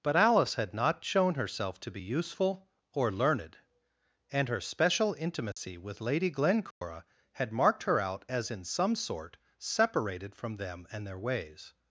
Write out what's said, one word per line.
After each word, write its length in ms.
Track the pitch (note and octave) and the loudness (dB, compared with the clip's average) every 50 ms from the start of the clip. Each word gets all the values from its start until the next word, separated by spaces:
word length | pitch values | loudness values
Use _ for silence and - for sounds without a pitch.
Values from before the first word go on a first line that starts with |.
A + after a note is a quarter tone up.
| - | 0
But 120 | D3 C#3+ | 2 4
Alice 400 | E3 G3+ A#3 A#3+ G3+ C3+ - - | 6 6 8 6 6 4 4 0
had 180 | - A2 F#2+ G#2 | -2 -2 -2 0
not 300 | G#2+ A#2+ D3 E3 - - | 0 2 2 0 0 -6
shown 320 | - - G3 F#3 F#3 E3 | 0 2 4 4 4 2
herself 440 | C#3+ A2 F#2+ - - G#2 F#2+ F#2 - | 0 -2 -4 -2 -4 -4 -4 -4 -6
to 100 | - A2 | -12 -10
be 100 | F#2+ G2 | -10 -8
useful 680 | F#2 G2 A#2+ D#3 E3+ - - - F#3+ F#3+ F#3+ F#3+ _ _ _ _ _ _ _ | -6 -2 -2 -2 -2 -4 -2 0 0 0 0 -4 _ _ _ _ _ _ _
or 180 | C#3+ B2+ A2 | 0 2 2
learned, 460 | G2 F#2+ B2 D3 D3+ A2+ D#2+ D#2+ - - _ _ _ _ _ _ _ _ _ _ _ _ _ _ | 2 4 2 2 2 2 -4 -10 -16 -20 _ _ _ _ _ _ _ _ _ _ _ _ _ _
and 180 | C#3 C#3 C#3 A#2+ | -2 0 0 0
her 120 | A#2+ G2 | 0 -4
special 520 | - - - - E3 F3+ - - A3 G#3+ F#3+ | -4 -8 0 2 2 2 4 2 2 0 0
intimacy 640 | - - F3 - - B2 G#2+ G2 - - G2 F2+ | -2 -4 -4 -2 -2 -4 -4 -6 -8 -10 -10 -12
with 240 | F2 F2 G2+ G2 - | -8 -8 -10 -8 -4
Lady 280 | A2 A#2 C#3 E3 F#3+ F3+ | -2 0 0 2 0 0
Glencora 760 | C#3 C#3 C#3 E3 G#3 A3+ - - _ _ F2+ E2+ E2 E2+ - _ _ _ _ _ _ | 0 2 2 4 4 2 0 -4 _ _ -8 -8 -8 -12 -14 _ _ _ _ _ _
had 200 | - C3 A2 A2 | -6 -6 -4 0
marked 300 | A#2 C#3+ G3 - - - | 4 4 4 4 2 0
her 160 | G#3 E3+ A#2 | 2 2 2
out 260 | G2 F#2+ F#2+ G2 - | 2 0 -4 -6 -6
as 220 | - B2+ B2 A2 - | -4 -4 -4 -2 -4
in 140 | A#2+ F#2+ F2+ | -6 -8 -6
some 320 | - - - F3+ G#3+ A#3 | -6 0 0 2 2 2
sort 420 | - - - G2 D#2+ D#2+ E2+ - _ _ _ _ _ | -2 -2 -6 -6 -6 -6 -10 -14 _ _ _ _ _
separated 760 | - - - - A3 A3+ - D#3+ A2+ G2+ F#2 F2+ F#2+ G#2 - | -8 -4 2 2 2 4 4 0 0 0 -4 -4 -8 -10 -10
from 220 | - - A2+ A2 | -8 -6 -6 -4
them 320 | G2 G2 F2+ F2 F2+ F2+ - | -4 -6 -6 -6 -10 -10 -10
and 140 | A2 G#2+ G#2 | -8 -8 -8
their 140 | G2 F#2+ F#2 | -8 -8 -6
ways. 540 | G2+ B2 C3 A2 E2 D#2 D#2 - - - _ _ _ _ | -4 -2 -2 -2 -4 -8 -14 -18 -20 -20 _ _ _ _